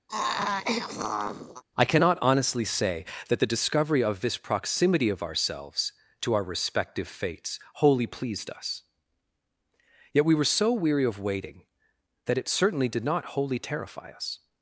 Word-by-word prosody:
I 125 - +7
cannot 165 +7 +5
honestly 130 -2 +3
say 100 - -1 0.2
that - - +1
the - - +3
discovery 150 +5 +2
of 105 -4 -1
this - - -1
proximity 175 -9 +2
of 100 -4 -3
ourselves 70 0 -1 0.3
to 120 - -1
our 105 -2 +2
respective 90 -2 -2
fates - - -6 0.2
wholly 135 -5 +5
pleased 110 -5 -6
us; - - -6 1.3
yet 145 +2 +4
we 160 - +7
were 150 -1 +2
so 210 - +4
weary 155 - +2
of 115 -5 0
waiting 100 -1 -5 0.6
that 125 - +1
it 130 - -2
certainly 150 - +2
did 115 0 -3
not 155 +7 -2
wholly 140 -3 -1
terrify - - -8
us. - - -7
130 Hz, 140 wpm, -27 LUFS, 110-155 Hz, 1.3 s, I